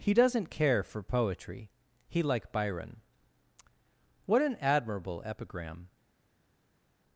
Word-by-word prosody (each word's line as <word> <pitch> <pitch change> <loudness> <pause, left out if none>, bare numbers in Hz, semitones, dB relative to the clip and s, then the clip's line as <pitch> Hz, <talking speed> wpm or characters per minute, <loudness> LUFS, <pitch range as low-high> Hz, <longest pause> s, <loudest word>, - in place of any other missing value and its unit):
"He 205 -1 +3
doesn't 240 -5 +5
care 145 -6 +3
for 110 - -9
poetry. 110 0 -2 0.4
He 170 0 +1
like 120 - -1
Byron." 105 +2 -3 1.2
"What 230 +6 +5
an 295 -4 +1
admirable 110 - 0
epigram!" 90 -5 -9
115 Hz, 100 wpm, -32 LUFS, 95-160 Hz, 1.2 s, doesn't